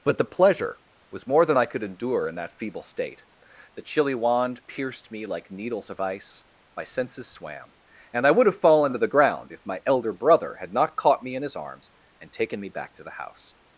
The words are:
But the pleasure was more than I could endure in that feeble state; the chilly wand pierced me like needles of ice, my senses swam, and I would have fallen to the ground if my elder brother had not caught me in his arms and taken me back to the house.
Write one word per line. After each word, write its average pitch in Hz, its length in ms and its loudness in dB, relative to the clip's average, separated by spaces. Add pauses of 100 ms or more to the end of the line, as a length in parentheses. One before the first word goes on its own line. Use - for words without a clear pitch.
But 139 140 2
the 147 80 2
pleasure 180 540 2 (300)
was - 180 -12
more 147 180 6
than 151 120 2
I 120 100 4
could 117 160 -6
endure 110 440 -2
in 82 80 -6
that 87 220 -10
feeble 87 240 -8
state; - 440 -8 (500)
the - 80 -14
chilly 139 320 0
wand 123 500 0
pierced - 460 -8
me 107 160 -8
like 87 240 -8
needles 104 400 -8
of - 80 -12
ice, 95 460 -6 (300)
my 85 80 -8
senses 123 440 -6
swam, 73 480 -10 (360)
and 123 140 -2
I 143 60 8
would 214 160 6
have 180 100 2
fallen 151 360 6
to 120 60 -4
the 110 80 2
ground 98 440 2
if 82 120 -18
my 92 220 -8
elder 117 260 2
brother 135 440 4
had 90 180 -12
not 135 240 0
caught 143 240 2
me 127 140 -10
in 135 80 -6
his 143 120 -8
arms 69 360 -12 (280)
and 80 120 -18
taken 113 280 -4
me 98 100 -10
back - 280 -10
to 80 80 -20
the 78 160 -14
house. - 360 -14 (220)